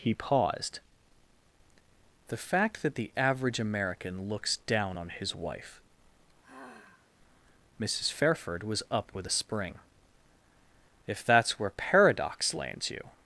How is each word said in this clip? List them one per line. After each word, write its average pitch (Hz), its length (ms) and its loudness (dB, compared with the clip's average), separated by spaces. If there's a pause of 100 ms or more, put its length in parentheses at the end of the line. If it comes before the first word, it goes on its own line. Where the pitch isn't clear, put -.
He 113 140 2
paused. - 640 0 (1500)
"The 113 80 -4
fact 208 440 0
that 147 140 0
the 113 200 -4
average 131 440 2
American 95 720 -2
looks - 360 -2
down 101 320 0
on 87 140 -8
his - 260 -6
wife." - 480 -10 (2000)
Missus - 320 -2
Fairford 101 520 0
was 107 280 -2
up - 240 -2
with - 100 -6
a - 140 0
spring. 101 400 -6 (1300)
"If 104 180 -6
that's 117 340 6
where 101 120 -2
paradox - 800 4
lands - 380 -6
you!" - 180 -10 (160)